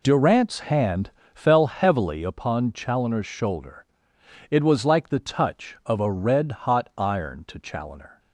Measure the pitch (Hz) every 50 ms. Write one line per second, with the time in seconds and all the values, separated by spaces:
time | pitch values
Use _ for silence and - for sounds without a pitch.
0 | _ 135 143 139 135 165 214 247 247 - - - - - 147 147 123 98 87 92
1 | 98 - _ _ _ _ _ - - 156 156 156 156 - - - - 190 160 127
2 | 101 82 76 78 82 90 - - - 123 113 120 123 120 110 - - - 120 127
3 | 123 117 117 110 95 - - - 120 101 92 78 65 - - - _ _ _ _
4 | _ _ _ _ _ - - - - _ 147 151 147 156 151 120 113 147 156 165
5 | - _ 147 131 _ - - - 110 101 - _ - - - _ _ - 113 104
6 | 104 104 98 92 92 117 131 143 151 147 120 - - 131 123 123 - _ _ -
7 | 101 101 101 98 80 71 64 73 82 - - 80 - - - 80 76 73 71 71
8 | - - - _ _ _